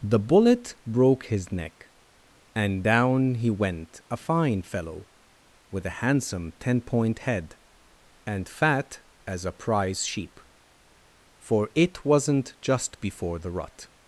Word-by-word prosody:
The 110 +2 +3
bullet 235 - +5
broke 130 +3 +4
his 100 -5 -3
neck 90 -5 -9 0.7
and 100 -3 0
down 125 +4 +4
he 115 0 0
went 95 -6 -4
a - - -4
fine 155 - 0
fellow 80 -1 -9 0.6
with 95 -2 -7
a 95 - -7
handsome 110 - -1
ten 125 -1 +1
point 115 -1 0
head, 105 - -4 0.7
and 95 -4 -6
fat 145 -3 +1 0.3
as 95 -1 -7
a 90 - -3
prize 95 0 -1
sheep; - - -6 1.0
for 105 -1 0
it 170 +1 +2
wasn't 145 -2 +3
just 130 -2 -1
before 90 -4 -5
the 90 +2 -9
rut. 90 - -10
110 Hz, 130 wpm, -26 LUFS, 95-130 Hz, 1.0 s, bullet